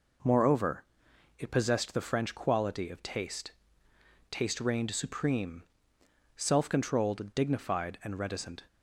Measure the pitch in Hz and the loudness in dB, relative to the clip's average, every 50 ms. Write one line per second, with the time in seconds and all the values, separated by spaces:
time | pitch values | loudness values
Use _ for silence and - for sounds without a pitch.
0 | _ _ _ _ - 127 123 123 113 135 147 120 104 82 - - _ _ _ _ | _ _ _ _ 2 4 6 6 8 6 6 4 2 -2 -2 -4 _ _ _ _
1 | _ _ _ _ _ _ _ - - - - 127 113 113 120 117 - - - 117 | _ _ _ _ _ _ _ -12 -10 0 0 2 4 4 2 2 0 -2 -4 -4
2 | - - - 117 117 117 - - - 143 120 110 107 101 98 - 90 87 90 - | -2 0 0 0 0 -2 -6 -4 0 2 2 2 2 -2 -2 -4 -6 -6 -8 -12
3 | - - - 110 92 - - - - - - _ _ _ _ _ _ _ _ _ | -12 -6 -6 -6 -6 -6 -8 -12 -12 -14 -18 _ _ _ _ _ _ _ _ _
4 | _ - _ _ _ _ - - 123 107 - - 117 120 117 117 117 110 110 - | _ -20 _ _ _ _ -4 -4 -2 -2 -2 -2 0 0 0 0 -2 -2 -2 -4
5 | - - - - - 147 135 117 98 87 82 85 - _ _ _ _ _ _ _ | -6 -6 -4 -2 0 0 0 0 -2 -6 -8 -14 -18 _ _ _ _ _ _ _
6 | _ _ _ _ _ _ _ - - - 147 143 143 - - 143 127 - - 120 | _ _ _ _ _ _ _ -8 0 2 2 2 4 4 0 0 2 2 2 2
7 | 107 104 104 - 104 101 _ 131 139 143 143 - - - 98 87 85 87 - - | 2 2 0 -2 -6 -4 _ 0 2 2 0 -2 0 -2 -2 -2 -2 -6 -8 -10
8 | - 110 98 92 101 98 98 92 - 90 87 - - _ _ _ | -8 -8 -6 -4 -4 -4 -4 -6 -8 -10 -12 -14 -18 _ _ _